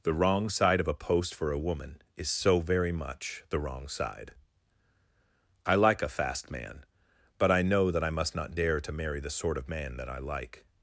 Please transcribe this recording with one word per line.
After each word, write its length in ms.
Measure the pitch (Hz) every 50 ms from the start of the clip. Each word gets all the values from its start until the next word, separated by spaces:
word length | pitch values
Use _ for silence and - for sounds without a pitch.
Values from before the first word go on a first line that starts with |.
| _
The 100 | 82 80
wrong 360 | 80 90 95 95 98 107 107
side 300 | - - 101 90 92 90
of 80 | 90
a 80 | 87 85
post 400 | - - - 87 87 87 - -
for 160 | - 80 76
a 80 | 71 73
woman 420 | 76 87 85 73 69 69 71 - _ _ _
is 120 | - 78
so 320 | - - - - 101 92 87
very 320 | 82 85 92 90 90 87
much 520 | 85 82 71 67 65 - - - - - - _
the 100 | - 76
wrong 280 | 73 67 65 65 69
side. 440 | 69 - - 67 55 50 52 53 - - - _ _ _ _ _ _ _ _ _ _ _ _ _ _ _ _ _ _ _ _ _ _ _ _ _
I 120 | - 95
like 260 | 101 107 110 107 -
a 80 | - -
fast 400 | - - 73 65 65 - - -
man, 360 | 71 64 57 50 - - - _ _ _ _ _ _ _ _ _ _
but 140 | _ 101 92
I 100 | 92 90
know 300 | 90 92 101 98 95 92
that 120 | 82 82 80
I 60 | 80
must 240 | 80 80 80 - -
not 240 | 80 78 - 85
dare 240 | 85 85 82 78 73
to 140 | 71 -
marry 260 | 76 78 80 78 73 71
the 100 | 69 73
sort 280 | - - - 85 78
of 100 | 71 65
man 300 | - 82 78 71 65 62
that 120 | 62 64 62
I 100 | 64 65
like." 460 | 67 71 73 67 62 62 - - _ _ _ _